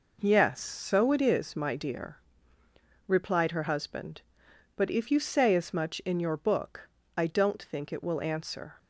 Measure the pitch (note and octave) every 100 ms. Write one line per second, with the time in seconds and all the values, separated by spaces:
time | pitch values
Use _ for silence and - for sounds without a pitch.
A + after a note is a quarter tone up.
0 | _ _ G3+ G#3 C#3 - - - - G3
1 | A#3 C#4+ C4+ D#3+ - D#3+ D3 C3 D3 A#2+
2 | - - _ _ _ _ _ _ _ _
3 | - F#3 F#3 F3+ E3 E3+ D#3 D3 - C3
4 | D3+ D#3+ _ _ _ - _ - G3 A3+
5 | A3+ D4 - - B3 F3+ - E3+ D#3+ -
6 | - F3 E3+ D#3 A3 F#3+ - - - _
7 | _ - E3 G3+ G3+ G3+ - D3 C#3+ E3
8 | E3+ E3 D#3+ D#3+ - - D3+ -